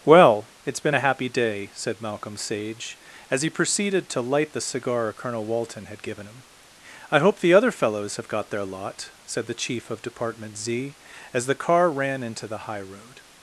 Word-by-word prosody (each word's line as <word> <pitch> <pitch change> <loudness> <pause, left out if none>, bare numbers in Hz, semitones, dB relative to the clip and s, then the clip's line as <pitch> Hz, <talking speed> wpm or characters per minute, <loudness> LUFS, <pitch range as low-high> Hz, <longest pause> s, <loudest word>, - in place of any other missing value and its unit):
"Well, 150 -9 +10 0.2
it's 140 - -3
been 150 -2 +2
a - - +5
happy 130 -2 +1
day," 110 -5 -1
said - - -5
Malcolm 105 -1 -9
Sage, 110 +3 -6 0.3
as 135 +3 +2
he 160 - +1
proceeded 190 +1 +1
to 130 - -2
light 145 +5 0
the - - -5
cigar 120 -4 -2
Colonel 115 -3 -6
Walton 115 -2 -5
had 105 0 -15
given 105 -2 -9
him. 120 +5 -19 0.7
"I - - +7
hope 200 +2 +4
the 175 0 +6
other 220 +3 +8
fellows 105 -1 -1
have 120 -2 -9
got 105 -2 -4
their 100 - -4
lot," 95 0 -9
said - - -5
the - - -7
Chief - - -4
of - - -7
Department 110 -2 -8
Z, 120 +6 -5 0.4
as 125 0 -1
the 140 - +1
car 175 +1 +4
ran 135 -2 -2
into 115 -2 -8
the 110 -1 -8
High 105 0 -9
Road. 100 +7 -18
120 Hz, 195 wpm, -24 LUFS, 105-140 Hz, 0.7 s, Well